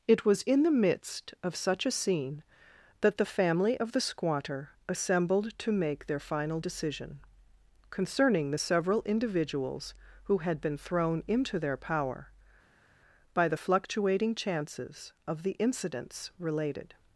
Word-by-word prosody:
It 225 -1 +6
was 205 -2 +5
in 270 +5 +5
the 335 - +5
midst 220 - +1
of 180 -3 -3
such 185 - 0
a 265 - +2
scene 150 - -1 0.6
that 210 -1 +5
the 215 - +3
family 195 +5 +2
of 230 0 -2
the 260 +1 +1
squatter 145 - -2 0.2
assembled 190 +4 +1
to 225 - -1
make 155 -9 -1
their 145 -2 -2
final 155 +2 -3
decision, 160 -3 -5 0.7
concerning 190 - +2
the 150 - -1
several 175 +6 +2
individuals 170 - -2 0.3
who 200 -1 +3
had 170 -4 -2
been 150 -2 -2
thrown 165 +1 0
into 220 -3 +1
their 140 -5 -2
power, 145 -6 -3 1.0
by 175 -2 +4
the 160 - 0
fluctuating 195 +5 +1
chances 150 - -5
of 160 +1 -5
the 190 - -1
incidents 195 - -3
related. 155 -4 -4
175 Hz, 140 wpm, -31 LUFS, 155-210 Hz, 1.0 s, It